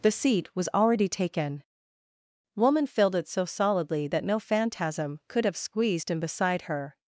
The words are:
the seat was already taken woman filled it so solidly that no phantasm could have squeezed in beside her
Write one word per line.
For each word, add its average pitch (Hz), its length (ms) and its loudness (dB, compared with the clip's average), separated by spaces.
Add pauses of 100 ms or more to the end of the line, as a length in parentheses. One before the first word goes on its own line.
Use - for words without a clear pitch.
the 214 100 4
seat 214 440 0
was 180 180 -2
already 214 340 4
taken 151 540 -4 (920)
woman 277 320 4
filled 196 260 4
it 175 140 0
so 185 180 -2
solidly 170 640 0
that 151 160 -2
no 208 160 0
phantasm 165 880 -2
could 233 180 -2
have 190 100 0
squeezed 208 540 -2
in 165 100 0
beside 180 440 -2
her 143 320 -6 (140)